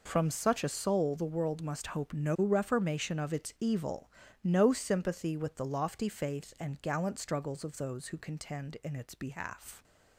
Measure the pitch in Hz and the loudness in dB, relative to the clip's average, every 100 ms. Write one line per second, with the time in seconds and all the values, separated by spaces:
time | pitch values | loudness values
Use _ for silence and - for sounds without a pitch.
0 | - 170 160 - 220 240 143 - - 196 | 2 2 2 2 2 2 0 -2 2 4
1 | 147 147 160 160 160 156 156 147 - 156 | 4 2 -2 0 0 0 -4 -4 -4 -4
2 | 143 151 147 160 202 202 202 240 180 151 | -4 -2 0 2 4 4 4 2 2 0
3 | - 156 147 156 - - 226 214 156 - | -2 -2 -2 -2 -4 -4 0 0 0 -6
4 | - - - - 175 180 220 254 - 185 | -10 -20 -20 -4 4 8 8 6 2 2
5 | 180 175 165 156 156 - 135 139 160 - | 2 -2 -2 -2 -4 -4 -2 0 -2 -2
6 | 214 - 143 143 - - 143 143 160 147 | -4 -2 -2 -4 -8 -8 -6 -4 -2 0
7 | 190 - - 147 139 139 156 - 135 127 | 0 -4 -4 -2 -2 -6 -8 -4 -4 -4
8 | - 160 - 156 - 147 139 151 156 139 | -8 -8 -6 -8 -6 -6 -6 -8 -6 -6
9 | - - 135 135 - - - - _ _ | -8 -8 -8 -6 -8 -8 -16 -18 _ _
10 | _ | _